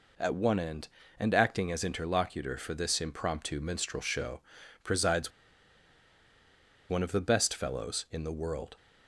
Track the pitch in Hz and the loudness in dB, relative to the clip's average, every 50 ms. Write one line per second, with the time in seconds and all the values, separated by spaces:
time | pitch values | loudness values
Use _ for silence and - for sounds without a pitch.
0 | _ _ - - - 90 76 90 107 117 107 95 85 80 78 78 - - _ - | _ _ -6 -2 0 0 0 2 4 4 4 4 2 -2 -4 -6 -10 -12 _ -20
1 | - - - - 104 110 98 98 113 113 - - 95 87 85 80 - 90 85 - | -20 -20 -6 -2 0 4 6 6 6 4 4 -2 0 0 0 -2 -2 -2 -2 -2
2 | 82 82 90 92 90 - - 80 71 65 64 - - - 85 78 87 82 - - | -2 2 2 2 2 0 -4 -6 -4 -4 -6 -6 -6 -8 -4 -4 0 0 0 0
3 | 82 82 - - - 87 80 76 - - 78 73 73 82 87 85 - - - 67 | 0 -4 -4 -2 -2 -2 -2 -2 -4 -6 -4 -4 -2 -4 -2 -4 -4 -4 -4 -6
4 | - - - - 64 62 64 - _ - - - - - - - _ - 95 90 | -4 -2 -2 -2 -4 -6 -8 -12 _ -20 -20 -20 -20 -20 -20 -16 _ 0 2 4
5 | - 87 85 85 80 - - _ _ _ _ _ _ _ _ _ _ _ - _ | 4 4 4 2 0 -4 -12 _ _ _ _ _ _ _ _ _ _ _ -20 _
6 | _ _ _ _ _ _ _ _ _ _ _ _ _ _ _ _ _ - 92 90 | _ _ _ _ _ _ _ _ _ _ _ _ _ _ _ _ _ -2 0 0
7 | 90 85 - 98 87 - 117 107 - - - - - 65 65 62 53 - - - | 0 2 0 0 4 4 4 4 4 2 0 -2 -4 -2 -2 -4 -4 -4 -6 -6
8 | - _ - 82 78 78 82 78 80 82 78 67 - - - - - - _ _ | -6 _ -6 -4 -4 -4 -4 -2 -2 -2 -2 -4 -6 -8 -12 -20 -20 -20 _ _
9 | _ | _